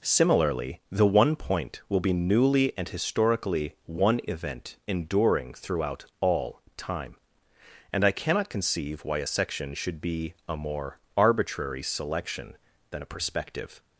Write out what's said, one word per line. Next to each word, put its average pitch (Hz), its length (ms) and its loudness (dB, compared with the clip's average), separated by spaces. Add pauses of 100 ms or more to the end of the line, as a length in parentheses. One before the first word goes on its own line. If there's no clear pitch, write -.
Similarly 76 760 2 (120)
the 104 140 6
one 107 300 6
point - 520 -4
will 98 120 2
be 90 140 0
newly 123 640 2
and 92 140 -6
historically 95 840 0 (100)
one 98 380 2
event 78 540 -8 (100)
enduring 90 680 0
throughout 78 520 -6 (160)
all 78 380 0 (160)
Time, 76 420 -8 (760)
and 95 100 2
I 101 80 6
cannot 185 380 -2
conceive 76 560 -4
why 76 140 -2
a 71 80 -4
section 71 480 -4
should 80 280 -6
be 82 340 -4 (120)
a 82 80 -4
more 73 460 -6 (160)
"arbitrary" 98 680 2
selection - 760 -6 (340)
than 73 100 -8
a 73 60 -10
perspective. - 760 -6 (200)